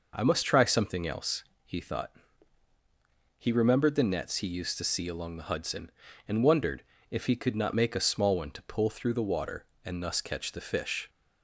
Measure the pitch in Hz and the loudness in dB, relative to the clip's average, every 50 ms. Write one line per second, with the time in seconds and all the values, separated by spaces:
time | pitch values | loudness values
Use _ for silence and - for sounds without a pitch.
0 | _ _ - - 110 131 - - - - - 139 123 - - 117 107 - - 90 | _ _ -4 0 2 2 2 2 2 4 6 6 6 6 4 2 2 0 -4 -4
1 | 85 80 - - - - - - - _ _ _ _ _ - 87 - - - 60 | -4 -4 -6 -6 -4 -6 -6 -6 -8 _ _ _ _ _ -8 -8 -6 -4 -6 -6
2 | - - _ - _ _ _ _ _ _ _ _ _ _ _ _ _ _ _ _ | -6 -6 _ -20 _ _ _ _ _ _ _ _ _ _ _ _ _ _ _ _
3 | _ _ _ _ _ _ _ _ - 123 113 120 113 117 127 139 147 151 147 143 | _ _ _ _ _ _ _ _ -2 2 4 4 6 6 6 6 4 4 4 4
4 | 127 101 92 85 - - - - - 92 87 90 87 - - - - - - - | 2 2 2 -2 -2 -4 -4 -4 -4 -4 -4 -4 -4 -4 -4 -4 -2 -2 -2 -2
5 | 87 87 85 85 85 82 82 82 82 - 92 80 80 - - - 85 - _ _ | -2 -4 -4 -6 -6 -8 -8 -10 -4 -4 -4 -4 -2 -6 -8 -8 -10 -12 _ _
6 | - - - - - - 104 113 120 143 165 156 - 78 69 64 - _ _ _ | -20 -20 -20 -18 -6 -2 0 4 4 4 4 4 2 -2 -4 -4 -10 _ _ _
7 | _ _ 113 110 - - 123 120 - 131 101 107 107 - - 113 117 117 - - | _ _ -8 -4 0 0 -2 0 0 -2 -2 0 -2 0 2 2 0 2 0 0
8 | - - - - 104 101 95 90 78 73 - - _ - - - 107 107 - - | 0 0 2 2 2 2 2 0 -2 -6 -10 -14 _ -8 -2 0 0 0 -2 -2
9 | - 120 113 120 110 98 92 78 69 - - - - _ _ _ _ - 90 87 | -2 -2 0 0 0 0 -2 -2 -2 -4 -8 -10 -12 _ _ _ _ -8 -6 -4
10 | 87 82 - - - - - 76 - - - - - - - 78 - - - - | -4 -2 -2 -4 -2 -2 -6 -6 -6 -8 -8 -8 -6 -2 -2 -2 -2 -4 -6 -8
11 | - - _ _ _ _ _ _ | -8 -12 _ _ _ _ _ _